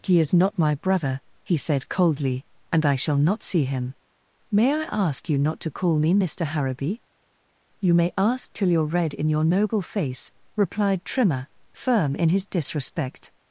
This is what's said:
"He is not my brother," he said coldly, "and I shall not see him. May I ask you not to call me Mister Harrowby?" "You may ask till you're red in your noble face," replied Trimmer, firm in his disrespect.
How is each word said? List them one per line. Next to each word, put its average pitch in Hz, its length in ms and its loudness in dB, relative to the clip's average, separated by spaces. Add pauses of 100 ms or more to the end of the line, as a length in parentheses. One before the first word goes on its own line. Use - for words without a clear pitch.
"He 180 160 4
is 156 140 2
not 180 240 2
my 151 160 2
brother," 147 480 -2 (220)
he 175 140 0
said 143 320 -2
coldly, 139 540 0 (280)
"and 160 140 0
I 143 100 2
shall 143 220 0
not 156 260 0
see 156 220 0
him. 131 280 -4 (580)
May 226 220 2
I 311 180 -2
ask 180 380 -2
you 147 80 2
not 143 240 0
to 156 100 -6
call 165 280 0
me 156 160 2
Mister 190 280 0
Harrowby?" 147 580 -4 (800)
"You 175 140 2
may 170 240 2
ask 233 360 -2
till 185 160 0
you're 160 240 0
red 170 200 0
in 156 160 -2
your 156 140 2
noble 196 380 0
face," 143 520 -6 (220)
replied 202 500 0
Trimmer, 151 440 0 (220)
firm 170 440 0
in 165 140 2
his 190 180 0
disrespect. - 840 -4 (180)